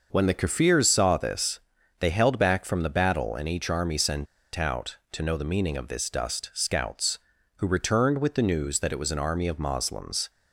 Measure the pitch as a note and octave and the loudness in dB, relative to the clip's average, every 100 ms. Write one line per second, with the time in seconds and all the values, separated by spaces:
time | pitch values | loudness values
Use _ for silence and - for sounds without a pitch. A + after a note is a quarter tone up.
0 | _ F#2+ F#2+ F#2 F2+ - E3 E3+ - - | _ 2 2 2 0 2 4 6 4 4
1 | F#2+ E2 A#1 G1+ - - _ _ _ _ | 4 4 0 -2 -4 -6 _ _ _ _
2 | F2 F2+ A#2+ A#2 F#2+ F#2+ - F#2 D#2+ D2+ | 0 4 2 4 2 2 0 -2 0 2
3 | F#2 D#2+ A1+ A#1 D2+ F2 - E2+ F2 D2+ | 2 2 -2 -4 -4 -4 -2 -2 0 0
4 | - D2 D2 _ _ - D#2 B1 - - | -2 -2 -6 _ _ -4 -2 -4 -8 -18
5 | _ - D#2+ D#2+ D2 F#2+ F2+ C#2+ A#1 A#1+ | _ -6 -2 -2 0 0 0 -4 -6 -6
6 | - B1 A#1+ - - - - D#2 A#1 - | -4 -4 -4 -6 -10 -6 -2 -2 -4 -4
7 | - - _ _ _ _ F#2+ F2+ - A2 | -4 -4 _ _ _ _ 0 0 2 2
8 | C3 C#3 D3 - G#2+ D#2+ C#2+ D2 E2 C#2+ | 2 2 0 2 2 2 0 -2 -2 -4
9 | D2+ D2+ D2+ E2+ F2 D#2 D2 C2 - G#1 | -4 -2 -2 0 -2 -2 -2 -2 -4 -8
10 | G1+ G1+ - _ _ | -8 -8 -8 _ _